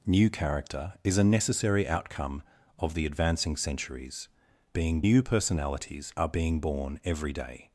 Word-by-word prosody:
New 105 +2 +6
character 80 -1 -4
is 95 0 +3
a - - +7
necessary 110 -1 +4
outcome 70 +1 -4 0.4
of 80 0 -3
the 80 -2 0
advancing 80 +1 0
centuries, 65 -2 -5 0.4
being 80 -1 0
new 120 +5 +7
personalities 70 - -1
are - - 0
being 80 -1 0
born 70 -1 -4
every 75 -5 -3
day. 60 -1 -9
80 Hz, 140 wpm, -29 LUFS, 70-100 Hz, 0.4 s, a